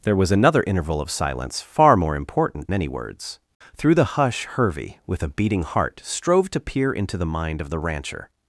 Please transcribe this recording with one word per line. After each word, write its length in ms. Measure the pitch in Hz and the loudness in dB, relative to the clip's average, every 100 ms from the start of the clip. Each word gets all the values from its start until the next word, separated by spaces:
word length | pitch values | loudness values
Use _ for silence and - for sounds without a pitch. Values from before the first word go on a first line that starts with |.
There 120 | 107 | 2
was 160 | 98 90 | 2 4
another 320 | 98 135 156 | 6 6 4
interval 340 | - 95 76 76 | 2 -2 0 -4
of 120 | 71 | -4
silence, 500 | - 71 64 64 - | -4 -4 -4 -6 -8
far 340 | - - 151 | -6 4 6
more 200 | 110 78 | 6 4
important 560 | 73 73 - 160 - - | -2 -4 -4 -4 -6 -4
many 180 | 98 73 | -2 -2
words. 500 | 64 57 - - - _ _ - - | -6 -10 -12 -16 -16 _ _ -20 -2
Through 200 | 147 170 | 4 4
the 80 | 143 - | 4 2
hush 300 | 135 - - | 0 -2 -8
Hervey, 540 | - 110 76 50 - - | 0 0 0 -12 -14 -8
with 160 | 92 | -4
a 60 | 76 | -4
beating 340 | - 107 98 | -2 0 0
heart, 380 | 82 - 73 - | 0 -2 -2 -4
strove 460 | - - - 185 190 | -12 -6 2 2 2
to 100 | 151 | -4
peer 300 | - 135 135 | -4 -2 -2
into 260 | - 98 90 | -2 -4 -2
the 80 | 85 | -2
mind 340 | 80 80 78 | -2 -2 -4
of 80 | 73 | -4
the 100 | 80 | -4
rancher. 520 | 82 76 69 78 - _ | -4 -4 -8 -12 -16 _